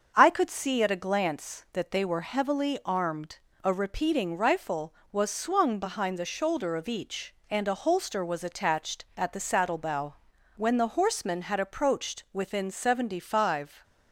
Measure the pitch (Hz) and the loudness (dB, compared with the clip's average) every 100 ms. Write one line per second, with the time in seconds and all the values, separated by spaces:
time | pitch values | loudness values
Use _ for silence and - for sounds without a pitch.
0 | _ - 294 349 349 - 277 254 208 185 | _ 8 8 8 -2 0 -2 2 2 0
1 | 190 202 175 147 - - _ 185 170 190 | 0 2 0 -2 -10 -16 _ -6 -2 -2
2 | 190 170 165 262 269 285 285 277 - 185 | 0 -2 -2 -2 0 0 0 -2 -2 0
3 | 175 156 156 - _ _ 190 185 196 - | 0 -4 -10 -16 _ _ -2 0 -2 -2
4 | 311 302 180 170 233 370 - 165 156 _ | 0 0 0 0 2 0 -2 -4 -6 _
5 | _ 202 208 - - 392 311 214 190 196 | _ -2 -2 -4 0 2 2 0 -4 -2
6 | 190 180 175 - 311 330 180 165 160 226 | -2 -2 -6 -2 0 0 -2 -2 -2 -6
7 | - - - _ _ 208 202 190 320 370 | -6 -10 -12 _ _ -2 0 0 2 2
8 | - 202 170 170 175 - 180 160 - - | 0 -4 -2 -4 -6 -2 0 0 -2 -12
9 | - - 180 202 - 202 180 165 160 147 | -14 -4 -4 -4 0 0 2 -2 -2 -4
10 | 147 - _ _ _ - 220 240 226 - | -4 -10 _ _ _ -2 0 2 0 2
11 | 403 - 202 175 180 202 196 - 285 247 | 2 0 -4 -4 -2 -2 -2 0 2 2
12 | - - _ 190 190 208 190 - 247 247 | -4 -10 _ -6 -4 -2 -4 -2 0 0
13 | 240 180 - 220 208 151 143 - _ _ | -2 -6 0 2 2 0 -6 -16 _ _
14 | _ | _